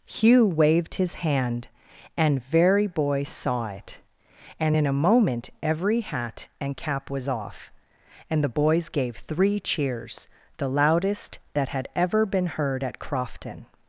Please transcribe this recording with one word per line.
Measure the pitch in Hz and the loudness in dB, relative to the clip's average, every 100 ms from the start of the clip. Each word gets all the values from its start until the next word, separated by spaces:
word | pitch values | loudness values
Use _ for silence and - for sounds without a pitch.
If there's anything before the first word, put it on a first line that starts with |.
Hugh | _ - 220 254 | _ 2 4 6
waved | 220 156 151 165 165 | 4 4 4 4 0
his | - 180 | -2 -2
hand; | - 165 139 123 120 - _ _ - - - | 0 0 0 0 -4 -8 _ _ -20 -12 0
and | 156 139 | 2 0
very | 127 165 180 202 208 | 2 4 4 4 0
boy | 160 143 139 | -2 0 -2
saw | 143 - 143 123 113 | -2 -4 -2 -2 -4
it; | 98 - - _ _ _ _ - - | -8 -14 -16 _ _ _ _ -20 -2
and | 156 | 0
in | 156 147 | 2 2
a | |
moment | 139 160 240 185 120 - - | 2 4 4 4 0 -8 -6
every | 151 156 190 226 | -4 -2 0 -2
hat | 208 135 117 - - _ | -2 -6 -6 -10 -18 _
and | 139 135 | -8 -6
cap | - 139 - | -4 -4 -4
was | 139 127 | -6 -4
off, | 120 104 - - - _ _ _ - - | -4 -6 -12 -18 -20 _ _ _ -20 -2
and | 156 | 0
the | 143 | 0
boys | 131 151 165 165 | 2 2 2 0
gave | 143 127 117 | -2 -4 -6
three | - 156 202 208 | -8 0 2 0
cheers, | - - 139 120 117 - - _ _ - | -4 -2 -2 -4 -8 -10 -12 _ _ -6
the | 135 | -2
loudest | 139 147 165 190 202 - - _ | 2 4 4 2 -2 -8 -14 _
that | 147 135 | -2 -2
had | 139 131 | -4 -4
ever | - 180 214 | -2 0 2
been | 220 190 180 | 2 0 -2
heard | - 143 131 | -2 -2 -2
at | 127 - | -4 -6
Crofton. | - 135 123 - 123 - - _ | -4 -4 -4 -8 -10 -12 -16 _